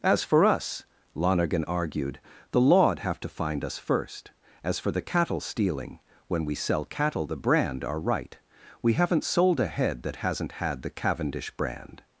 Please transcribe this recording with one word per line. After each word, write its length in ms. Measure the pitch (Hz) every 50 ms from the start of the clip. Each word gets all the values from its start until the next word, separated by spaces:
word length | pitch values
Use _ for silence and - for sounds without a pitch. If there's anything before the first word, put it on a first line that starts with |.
| -
"As 200 | 190 202 190 -
for 200 | - 156 151 185
us," 420 | 214 160 85 - - - - - _ _ _ _ _ _
Lonergan 500 | 78 85 90 95 87 85 76 80 82 78
argued, 540 | - 87 87 87 80 76 76 69 69 65 - _ - - - - _
"the 100 | - 123
law'd 380 | 127 135 170 196 165 113 87 -
have 200 | - 92 85 -
to 100 | - 82
find 340 | - - 82 78 76 71 73
us 140 | 71 -
first. 540 | - - - 139 90 64 - - - _ - _ _ _ _ - _ -
As 160 | 90 90 -
for 120 | - 104
the 100 | 82 92
cattle 380 | 80 - - 175 170 - 95 76
stealing, 600 | - - - - 104 92 78 69 62 - - - _ _ - _ _
when 180 | _ 90 82 78
we 100 | 73 73
sell 300 | - - - 104 78 76
cattle 420 | _ - - 147 151 - 92 78
the 100 | 80 82
brand 460 | 69 69 117 151 160 117 76 65 65 69
are 160 | 60 76 80
right. 380 | 82 117 117 76 65 - - - _ _ _ - - - - _
We 120 | - 117 110
haven't 300 | 135 175 175 180 156 -
sold 360 | - - 175 180 185 175 135
a 80 | 107
head 360 | 80 - - 135 92 71 64 65
that 140 | 76 69
hasn't 360 | - - 95 82 - 82 76 -
had 280 | - 90 80 73 65
the 80 | 69 76
Cavendish 600 | _ - - 104 82 71 82 71 69 71 65 -
brand." 520 | _ - 78 64 58 - - - - - _ _ _ _